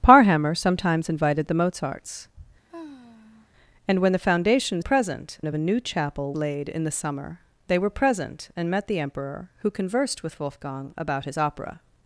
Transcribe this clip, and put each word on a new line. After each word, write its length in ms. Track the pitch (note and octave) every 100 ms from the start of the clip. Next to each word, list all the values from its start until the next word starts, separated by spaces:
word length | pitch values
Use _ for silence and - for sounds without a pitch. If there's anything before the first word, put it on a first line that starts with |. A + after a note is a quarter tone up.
Parhammer 540 | - C4+ G#3 D#3 D3+
sometimes 540 | E3 F#3 F#3 F3+ D#3+ D#3+
invited 360 | D#3+ D3+ D3
the 80 | D#3
Mozarts; 720 | E3+ F3+ - C3+ - - - - - - - _ E4+ D#4 C4 A#3+ A3+ A3 - _ _ _ _ -
and 140 | F#3+
when 140 | F#3
the 40 | F#3
foundation 640 | G3+ F3 F3+ B3+ - F3
present 600 | - C4+ F#3+ - - - D#3
of 100 |
a 40 | D3+
new 240 | D#3+ A#3
chapel 520 | - F3 D3 - C#3+ D3+
laid 320 | D3 C#3+ C#3+
in 160 | -
the 80 | D#3+
summer 480 | - D#3 C#3 D3 E3+ _ _ -
they 100 | F3+
were 120 | G3+
present 600 | - C4+ G3+ C#3+ - - -
and 140 | E3+
met 160 | F#3+ -
the 140 | F#3+
Emperor, 480 | C#3+ C#3+ C#3 C#3+ F3+ _
who 80 | G#3
conversed 500 | - F#3 A#3 C4+ -
with 180 | D#3+ -
Wolfgang 540 | C#3+ - C#3+ C3+ C#3 -
about 300 | D#3 C#3 C#3
his 120 | C3+
opera. 420 | D3+ - - - _ _